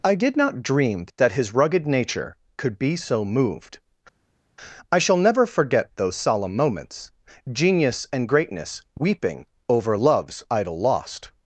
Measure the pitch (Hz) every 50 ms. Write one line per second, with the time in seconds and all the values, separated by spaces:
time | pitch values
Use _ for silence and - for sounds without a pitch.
0 | - 190 202 175 226 285 269 294 285 277 - 123 117 - 135 143 139 117 104 90
1 | 90 - _ - 131 120 95 139 123 101 104 123 147 156 180 180 151 147 139 127
2 | 117 - - 87 67 - - _ _ _ _ - - 127 101 - 131 139 170 170
3 | - - 127 110 104 98 107 131 135 107 82 - - - - - _ _ _ _
4 | _ - _ _ _ _ _ _ _ _ _ - - - - - - _ - 180
5 | - - 190 180 185 220 240 262 240 - - - 151 127 131 113 - _ _ -
6 | 98 92 90 - - 139 113 104 98 92 95 113 151 147 104 78 65 _ - -
7 | - - _ _ _ - - _ _ 127 120 120 160 185 190 175 156 127 113 -
8 | - - - 131 123 110 143 147 165 - 98 82 73 - - - _ _ _ -
9 | 151 190 208 _ - 92 76 65 67 _ _ _ _ - 120 117 98 113 107 101
10 | 117 147 147 104 80 - - - - _ 120 107 98 87 82 82 101 127 123 80
11 | - - - - - - _ _ _